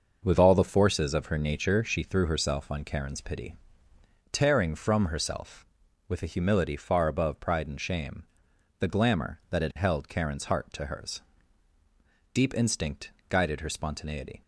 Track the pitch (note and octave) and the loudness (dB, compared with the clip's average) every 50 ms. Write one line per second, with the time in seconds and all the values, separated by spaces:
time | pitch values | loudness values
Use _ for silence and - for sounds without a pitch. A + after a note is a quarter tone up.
0 | _ _ _ _ - F#2+ E2+ F2+ F2+ F#2 F#2+ F#2 F2+ - - G2 G2+ G2+ - - | _ _ _ _ 0 2 6 8 8 8 8 6 4 4 4 4 4 4 4 0
1 | D#2 C#2 D2+ D2+ - - E2 D2+ D2+ D2+ D2+ - - F#2+ F#2+ A2 A2+ - - E2+ | -2 0 0 -2 -2 -2 -2 -2 0 -2 -2 -2 0 0 0 0 0 -2 -4 -4
2 | D#2 - - F#2+ F2+ D#2+ D#2+ D2 - D2+ C#2+ C#2 - - D2 D2 D#2 - - D#2 | -4 -2 0 0 2 2 0 -2 0 -2 -2 -4 -4 -6 -8 -8 -6 -6 -6 -6
3 | C#2 C#2 C#2+ - - - D2+ - A#1 - E2+ - - - - _ _ _ - - | -4 -6 -8 -10 -8 -8 -8 -8 -8 -12 -14 -16 -20 -20 -20 _ _ _ -20 -20
4 | - _ _ _ _ _ - - C#3+ C#3+ D3 B2 F#2 D#2+ D#2 - - - G#2+ G#2+ | -20 _ _ _ _ _ -2 2 2 4 4 4 2 0 -2 -2 0 2 2 2
5 | G#2 D#2+ D#2+ D2+ - - - - - - - - - _ _ _ _ _ _ _ | 2 0 0 -4 -4 -4 -6 -8 -10 -14 -20 -20 -20 _ _ _ _ _ _ _
6 | _ - F#2 - - D#2+ - G2 F2 G2 G#2+ F#2+ D#2+ C#2+ D2 C#2+ - - F#2+ F2 | _ -6 -6 -4 -4 -4 -2 0 2 4 4 4 2 0 -4 -8 -2 0 2 2
7 | E2 D#2 C#2+ E2+ E2 D#2 C#2 _ - - F2 D#2+ D2+ D2+ C#2+ C2+ - - F#2 E2+ | 2 2 2 0 0 -2 -2 _ -2 -2 -2 -2 -2 -4 -8 -8 -6 -4 -4 -4
8 | D2 - - - - _ _ _ _ _ _ _ _ _ _ _ G2 E2+ - G2 | -4 -8 -12 -14 -18 _ _ _ _ _ _ _ _ _ _ _ -4 0 2 2
9 | A2 B2 A2 D#2+ A#1 - - - _ _ - F2 D#2 D2+ - D#2+ F#2+ F#2+ E2 D2 | 2 4 2 0 -2 -4 -8 -12 _ _ -2 0 0 -2 -2 0 0 0 0 0
10 | - _ - F2+ E2 D2+ C#2+ C#2 - - F#2+ D#2 - - - - D2 C#2+ - - | -4 _ -4 -2 -2 -2 -4 -6 -2 -2 -2 -2 -2 -8 -10 -10 -8 -8 -8 -10
11 | - - - - _ _ _ _ _ _ _ _ _ _ _ _ _ _ _ _ | -10 -12 -14 -14 _ _ _ _ _ _ _ _ _ _ _ _ _ _ _ _
12 | _ _ _ _ _ _ _ A#2+ C3 C3 - - A#2 A2 - - - D2+ C#2+ - | _ _ _ _ _ _ _ 0 0 2 2 0 0 0 0 -2 -4 -4 -4 -8
13 | - - _ _ _ _ - F#2 F2+ D2+ D2+ C#2+ D#2+ D#2 - - - D#2 C#2+ - | -14 -18 _ _ _ _ 0 0 0 0 -2 -6 -6 -8 -8 -6 -6 -6 -6 -6
14 | - D2+ D2+ D2 C2 - - - _ | -8 -8 -8 -8 -10 -12 -14 -18 _